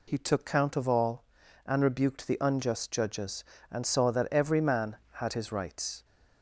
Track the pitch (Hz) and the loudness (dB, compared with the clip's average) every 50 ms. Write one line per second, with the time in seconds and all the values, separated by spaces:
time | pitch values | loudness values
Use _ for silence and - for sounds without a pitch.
0 | _ - - 135 _ - 151 131 - - - 147 143 143 - 147 127 131 123 117 | _ -4 -4 -4 _ 0 0 0 0 0 2 2 2 2 0 -2 0 2 4 4
1 | 117 117 117 123 _ _ _ _ - - - - _ - 135 139 139 135 123 135 | 2 2 -2 -6 _ _ _ _ -20 -20 -20 -18 _ -2 2 4 4 2 4 2
2 | 135 135 131 - - - 127 - 139 139 139 135 - 123 113 - - - - - | 0 0 0 -4 -4 -2 -2 0 2 0 0 0 0 -2 -2 -2 -4 -6 -2 -2
3 | 113 104 - - 101 95 - - - - - - - _ - 120 123 - - 135 | -2 -2 -2 -6 -8 -8 -8 -12 -14 -16 -20 -20 -18 _ -8 -6 -4 0 2 4
4 | 123 123 113 123 120 - - 147 147 147 160 156 156 147 131 117 110 107 107 - | 2 4 4 2 0 2 2 0 2 2 2 2 2 2 0 0 -2 -4 -8 -14
5 | _ _ - - 123 113 - 120 107 - 110 101 92 80 - - - - - - | _ _ -10 -6 -6 -4 -4 -4 -6 -4 -4 -4 -4 -6 -8 -10 -10 -10 -10 -12
6 | _ _ _ _ _ _ _ _ | _ _ _ _ _ _ _ _